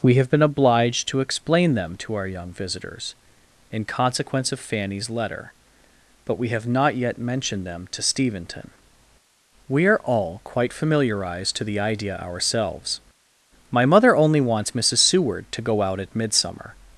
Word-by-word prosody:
We 125 -1 +7
have 135 -1 +2
been 150 - +4
obliged 125 -5 +3
to 135 - -2
explain 160 +3 +2
them 90 -6 -4
to 110 - -7
our 100 -2 -4
young 90 -2 -10
visitors, 95 -2 -8 0.6
in 110 0 -5
consequence 130 +3 -1
of 135 - -6
Fanny's 100 -1 -5
letter, 115 -3 -7 0.7
but - - -4
we 120 -1 -3
have 115 -1 -3
not 130 +4 +2
yet 125 -2 -3
mentioned 120 -6 -4
them 90 +1 -11
to - - -7
Steventon. 115 -10 -2 1.0
We 145 +8 +2
are 215 - +5
all 115 -9 -2
quite 120 0 -2
familiarized 105 - -1
to - - -3
the 105 -1 -4
idea 105 -2 -3
ourselves; 90 0 -3 0.7
my 120 0 +4
mother 210 - +8
only 155 -1 +4
wants 115 -5 -1
Missus 120 0 +4
Seward 185 0 +4
to 115 - -7
go 110 -3 0
out 95 0 -3
at 95 +1 -10
midsummer. 110 -1 0
120 Hz, 160 wpm, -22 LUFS, 100-135 Hz, 1.0 s, mother